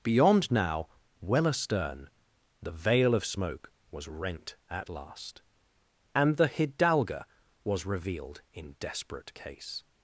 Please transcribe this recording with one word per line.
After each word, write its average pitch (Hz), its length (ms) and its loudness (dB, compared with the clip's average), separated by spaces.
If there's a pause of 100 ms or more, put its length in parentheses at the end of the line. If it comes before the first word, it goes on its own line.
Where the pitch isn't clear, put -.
Beyond 165 460 6
now 82 380 0 (320)
well 131 280 2
astern 76 600 -4 (540)
the 85 80 -8
veil 117 420 4
of 107 100 2
smoke - 480 -6 (200)
was 73 160 -10
rent 82 480 -8 (140)
at 90 200 -8
last - 540 -14 (720)
and 147 220 4
the 160 100 6
Hidalga 147 800 2 (400)
was 95 200 -2
revealed 85 540 -4 (140)
in 76 260 -14
desperate - 540 -10
case. - 500 -14 (200)